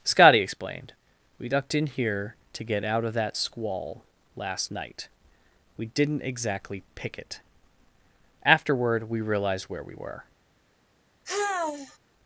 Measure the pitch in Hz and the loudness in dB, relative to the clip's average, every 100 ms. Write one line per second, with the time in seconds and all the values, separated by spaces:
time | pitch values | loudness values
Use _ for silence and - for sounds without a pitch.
0 | - - 170 120 95 - 95 90 - - | 0 10 10 10 2 -6 -8 -10 -14 -20
1 | _ _ _ _ 120 139 - 151 151 131 | _ _ _ _ -2 -2 0 -2 0 -2
2 | 113 101 101 - _ - 113 104 107 113 | -2 -2 -6 -12 _ -12 -2 -2 0 0
3 | 113 110 107 - - - 110 92 76 - | 0 -2 -2 -4 -6 -6 -6 -4 -6 -12
4 | - _ _ - 101 92 - 101 65 - | -18 _ _ -10 -6 -6 -6 -6 -8 -12
5 | - _ - _ _ _ _ - 113 143 | -18 _ -20 _ _ _ _ -10 -6 0
6 | 147 151 - 123 117 98 - 98 - - | 0 0 -6 -4 -4 -4 -6 -12 -12 -10
7 | 113 - - - _ _ _ _ _ _ | -10 -10 -14 -18 _ _ _ _ _ _
8 | _ _ _ _ 135 156 - 131 120 113 | _ _ _ _ 4 4 4 0 2 0
9 | 113 113 107 104 101 95 - 87 50 - | -2 -4 0 0 2 -2 -4 -10 -10 -10
10 | - - - _ _ _ _ _ _ _ | -10 -10 -16 _ _ _ _ _ _ _
11 | _ _ - 403 403 370 320 294 269 - | _ _ -6 -2 0 0 -2 -4 -12 -20
12 | _ _ | _ _